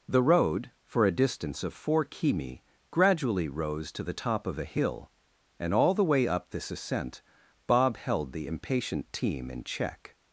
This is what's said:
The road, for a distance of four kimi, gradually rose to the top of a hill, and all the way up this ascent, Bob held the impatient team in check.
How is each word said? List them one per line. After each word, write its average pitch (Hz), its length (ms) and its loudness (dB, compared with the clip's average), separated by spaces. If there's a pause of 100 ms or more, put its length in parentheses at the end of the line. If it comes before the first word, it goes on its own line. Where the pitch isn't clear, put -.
The 127 160 4
road, 123 480 4 (120)
for 117 220 2
a 90 120 4
distance 101 460 0
of 78 120 -4
four 156 300 0
kimi, 73 580 -2 (260)
gradually 143 580 2
rose 76 440 -4
to - 120 -8
the 85 120 -4
top 110 340 -2
of 76 100 -4
a 73 80 -4
hill, 80 460 -4 (480)
and 85 140 -2
all 139 200 4
the 190 140 2
way 139 200 4
up 87 240 -2
this - 200 -6
ascent, 82 500 -6 (460)
Bob 123 300 2
held 80 340 -2
the 76 160 -6
impatient - 640 -4
team 67 400 -4
in 62 140 -8
check. - 500 -8 (180)